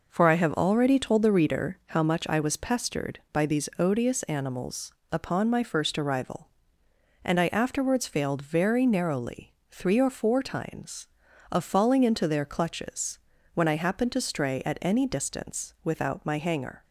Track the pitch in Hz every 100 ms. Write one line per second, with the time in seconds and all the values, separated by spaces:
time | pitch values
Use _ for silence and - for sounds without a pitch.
0 | _ - 170 165 160 - 175 220 254 269
1 | - 220 220 196 151 - 151 185 _ 170
2 | 160 165 - 156 151 - - 240 - -
3 | - - _ 151 151 151 - - 175 208
4 | 240 254 - 147 135 127 127 - - _
5 | _ 165 - 180 220 240 233 160 147 -
6 | 143 131 - - - _ _ _ _ _
7 | _ _ - 175 175 202 247 - 262 262
8 | - 156 143 139 139 165 196 247 254 196
9 | 175 135 120 - - _ _ - 175 220
10 | 262 - 214 254 262 135 - - - -
11 | - _ _ - - 180 - 196 226 269
12 | 240 226 165 151 143 - 170 - - -
13 | - - _ _ _ - 160 156 180 196
14 | 247 254 - - 139 131 - 147 170 226
15 | 262 139 - - - - - _ 160 160
16 | 139 185 151 151 170 160 127 - _